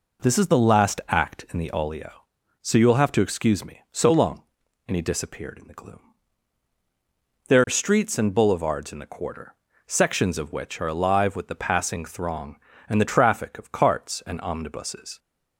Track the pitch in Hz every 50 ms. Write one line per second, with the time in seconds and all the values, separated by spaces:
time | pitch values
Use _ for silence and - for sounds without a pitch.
0 | _ _ _ _ - 127 - 214 196 - 170 127 117 113 110 104 101 95 - -
1 | - - 90 82 78 - - - - - - 85 82 73 - 82 76 76 78 76
2 | - - - - _ _ _ _ _ _ _ _ _ - - 113 113 120 113 131
3 | 147 139 - 117 98 - - - - 117 104 92 - - - - _ _ _ -
4 | - - 165 160 113 82 71 - _ _ _ _ _ _ _ _ _ - 95 87
5 | 80 - 85 - - - - - 73 67 - - - - - - - - 53 -
6 | _ _ _ _ _ _ _ _ _ _ _ _ _ _ _ _ _ _ _ _
7 | _ _ _ _ _ _ _ _ _ - 135 127 123 - - - - - 208 214
8 | 208 - - - 110 104 95 117 110 104 95 85 82 78 76 71 69 - - 73
9 | 71 _ - - - 65 62 - - - _ _ _ _ _ _ _ _ - -
10 | 185 160 - - 120 92 82 82 76 71 - 69 67 _ - - 87 80 78 85
11 | 90 92 98 98 101 101 - 92 85 _ - _ - - 92 87 - - 95 87
12 | 82 - - - 87 85 82 78 71 73 78 _ _ _ _ - - - 107 107
13 | 104 - - 147 127 113 101 - 87 - - - - _ - - 151 123 78 -
14 | _ - - - - - - - - 90 82 82 80 76 - - - - - -
15 | _ - - _ _ _ _ _ _ _ _